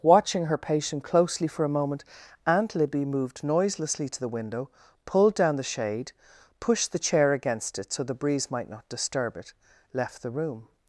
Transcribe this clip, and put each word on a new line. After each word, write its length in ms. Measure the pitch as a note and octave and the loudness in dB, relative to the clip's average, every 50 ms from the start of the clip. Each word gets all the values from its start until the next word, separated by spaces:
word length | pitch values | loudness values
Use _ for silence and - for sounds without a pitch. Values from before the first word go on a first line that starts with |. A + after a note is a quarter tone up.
| - | 8
Watching 440 | D#3 F3 G#3 G#3 - - F#3 E3+ | 8 8 8 8 4 -2 -2 0
her 100 | D#3 D#3+ | 0 -2
patient 460 | C#3 - - D#3 D3+ D3 - D#3 C#3+ - | -2 0 0 0 0 0 -2 -6 -6 -4
closely 440 | - - E3+ F3+ E3+ - - E3 | 4 4 4 4 4 0 -4 -4
for 160 | D3+ - - D#3 | -4 0 -2 -2
a 60 | D3 | 0
moment, 340 | D3 D3 C#3+ C#3+ C#3+ C#3+ - - - - - - - _ _ | 0 0 0 -2 -4 -6 -10 -18 -20 -20 -20 -20 -20 _ _
Aunt 260 | D#3+ E3 F#3+ A3 G#3+ - | 2 2 2 2 0 0
Libby 320 | F3 D3+ C#3+ D3+ C#3+ C#3+ | 0 0 2 0 -2 -2
moved 400 | C#3 C#3 C3+ C3 B2+ - - - | 0 0 -2 -2 -2 -6 -6 -2
noiselessly 640 | C#3+ D3+ E3+ F#3+ G3+ F#3+ - D#3 D3+ - - D3+ | 0 2 2 2 2 -2 -4 -6 -6 -4 -4 -4
to 120 | B2+ - - | -6 -6 -6
the 100 | B2+ A#2 | -6 -4
window, 400 | A#2 A#2 A2 G#2+ A2+ A#2+ C3+ - _ _ - - _ _ _ | -4 -6 -6 -6 -6 -8 -8 -8 _ _ -20 -20 _ _ _
pulled 300 | - - F#3+ G3+ A3 G3+ | 0 2 4 4 4 4
down 220 | - F3+ D#3+ D3 | 4 2 2 2
the 80 | C#3 B2+ | -2 -4
shade, 500 | - - - A2+ G#2 G#2 A#2 C3 - _ _ _ _ - - - _ _ _ | -6 -4 -4 -2 -2 -2 -4 -6 -10 _ _ _ _ -20 -20 -20 _ _ _
pushed 320 | - - A#3 - - - - | 0 0 0 0 0 -4 -4
the 60 | E3+ | -4
chair 340 | - - - D#3 C#3+ C#3+ C#3+ | -2 0 2 4 4 4 2
against 440 | C3 - C3+ A#2 A2 - - - | 0 0 -2 -2 -2 -6 -8 -8
it 140 | - G2 _ | -8 -8 _
so 100 | - - C3+ | -6 -6 -4
the 100 | B2 C3 | -6 -4
breeze 360 | B2+ C#3+ D3 C#3+ C#3 - - | -4 -2 0 0 0 -2 -4
might 200 | C3 A#2+ - - | -6 -6 -6 -8
not 180 | G2+ A2 - | -12 -16 -14
disturb 480 | _ A#2+ - - - - C#3 B2 A2 - | _ -8 -8 -8 -4 -2 -2 -4 -4 -6
it, 160 | F2 - - _ _ _ _ _ _ _ _ | -10 -16 -16 _ _ _ _ _ _ _ _
left 300 | - B2+ B2 A2+ - - | -6 -4 -4 -4 -8 -10
the 80 | - B2 | -10 -8
room. 400 | A2+ D3 D#3+ D#3 A#2+ A2 A2 _ _ _ _ | -6 -4 -6 -6 -6 -10 -14 _ _ _ _